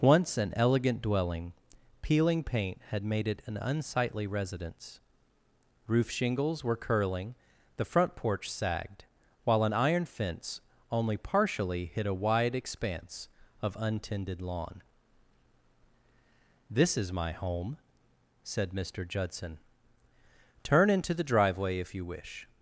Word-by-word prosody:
Once 155 +6 +7
an 105 -6 0
elegant 125 0 +4
dwelling, 85 -5 -1 0.5
peeling 160 +1 +4
paint 105 -9 -2
had 105 -1 -3
made 110 0 0
it 105 - -1
an 110 -3 -7
unsightly 125 -4 -1
residence. 95 -4 -6 0.9
Roof 115 0 +3
shingles 140 +6 0
were 115 -1 +1
curling, 105 -1 -1 0.4
the - - -1
front - - +3
porch - - -2
sagged, - - -4 0.4
while 110 -1 +5
an 110 -1 +2
iron 160 +9 +3
fence 95 - -5 0.3
only 115 -2 0
partially 100 - 0
hid 110 +3 -2
a 100 - 0
wide 115 +5 +2
expanse 60 - -5 0.3
of 105 -2 -2
untended 105 -4 -4
lawn. 90 -3 -7 1.9
"This 155 +11 +5
is 95 -4 -2
my 85 -3 -2
home," 90 - -5 0.7
said 95 -3 -2
Mister 95 -1 -5
Judson. 90 -3 -5 1.0
"Turn 175 +8 +7
into 185 -3 +3
the 175 0 -1
driveway 95 - +3
if 90 0 -8
you 95 -2 -6
wish." 90 0 -10
105 Hz, 125 wpm, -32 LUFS, 95-125 Hz, 1.9 s, Once